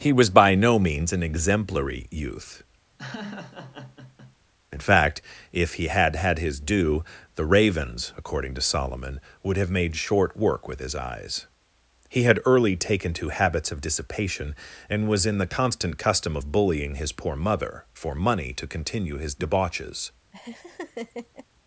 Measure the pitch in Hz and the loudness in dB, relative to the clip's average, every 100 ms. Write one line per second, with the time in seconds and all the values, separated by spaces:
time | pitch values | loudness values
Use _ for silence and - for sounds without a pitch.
0 | 147 127 110 95 98 95 117 113 90 71 | 4 4 6 8 8 6 6 4 2 0
1 | 85 92 82 78 82 104 95 80 69 62 | -2 -2 -2 0 0 0 0 -2 -2 -6
2 | 64 76 69 - - - - _ _ _ | -8 -8 -8 -8 -16 -20 -20 _ _ _
3 | 135 226 208 202 - 170 131 147 135 - | -14 -10 -10 -12 -14 -16 -16 -16 -18 -20
4 | - - - _ _ _ _ 69 - 95 | -20 -20 -20 _ _ _ _ -8 4 4
5 | 76 - - - - 87 85 - 80 95 | 4 -2 -16 -20 -8 -2 -2 -2 -2 2
6 | 80 80 90 78 80 69 73 101 80 76 | 2 2 -2 0 -2 -4 0 2 2 0
7 | 82 - - - 80 98 107 82 64 58 | -4 -18 -14 -6 4 6 6 2 -4 -8
8 | - - - 73 65 65 71 76 67 62 | -10 -10 -6 -4 -4 -4 -2 0 -2 -6
9 | 65 67 - - 98 95 92 92 85 80 | -8 -10 -14 -8 -2 0 0 0 0 -2
10 | - 101 90 - 104 64 - 64 65 67 | 0 2 2 2 0 0 -6 -8 -6 -6
11 | 62 57 50 - - _ _ _ _ _ | -8 -10 -8 -10 -10 _ _ _ _ _
12 | _ 127 120 107 127 127 110 90 - 101 | _ 2 6 6 6 6 6 2 0 0
13 | 90 85 78 - 92 80 - 73 76 - | 0 -4 -4 0 2 2 -4 -6 -4 -4
14 | 69 - 101 - 73 - - - - 107 | -4 -4 -4 -4 -8 -8 -14 -20 -4 0
15 | 107 104 107 104 90 - 127 - 87 76 | 2 2 2 0 -2 0 0 0 -4 0
16 | 107 101 - 76 69 95 101 76 71 71 | 0 0 -2 -4 0 2 2 0 -4 -6
17 | 76 - 82 71 95 95 - - - - | -6 -6 -6 -2 0 0 -2 -10 -20 -10
18 | 80 71 104 107 64 64 69 - 76 117 | -6 0 0 0 -4 -10 -8 -8 -6 -4
19 | 82 71 76 - 87 95 92 - - - | -4 -6 -8 -4 0 0 0 -4 -10 -10
20 | - _ _ 190 - 233 339 - 339 - | -12 _ _ -20 -18 -18 -20 -14 -12 -12
21 | 226 240 233 - - _ | -12 -12 -16 -20 -20 _